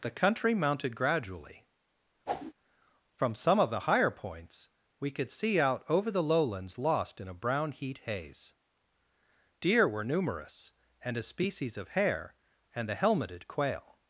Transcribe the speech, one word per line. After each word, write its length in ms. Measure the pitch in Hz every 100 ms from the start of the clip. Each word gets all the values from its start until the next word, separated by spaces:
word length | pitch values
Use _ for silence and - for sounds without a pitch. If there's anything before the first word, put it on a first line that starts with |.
The 100 | 120
country 440 | - 190 226 226
mounted 400 | 220 147 143 131
gradually. 680 | 110 127 160 104 87 69 - _ _ _ _ _ _ - - - _ _ _ _ _ _
From 200 | _ 127
some 240 | 107 - 208
of 100 | 143
the 120 | 107
higher 300 | 147 214 175
points 580 | - 98 82 85 - - _ _ _
we 120 | 143
could 180 | 139 127
see 300 | - 220 190
out 240 | 135 120 -
over 200 | 165 220
the 140 | 190
lowlands 540 | 151 165 139 98 92 -
lost 420 | 143 143 90 -
in 80 | 92
a 60 |
brown 400 | 90 120 139 156
heat 260 | 135 135 131
haze. 480 | - 101 78 - - _ _ _ _ _ _ _ _ _ _ _
Deer 280 | 170 233 170
were 180 | 107
numerous, 680 | 107 170 165 85 71 - - _ _ _
and 140 | 123 120
a 60 |
species 540 | 110 - 185 - 127 104
of 120 | 92
hare, 460 | 185 202 85 85 _ _ _ _
and 160 | 127 110
the 60 |
helmeted 520 | 104 208 196 92 90 -
quail. 500 | - 139 90 - _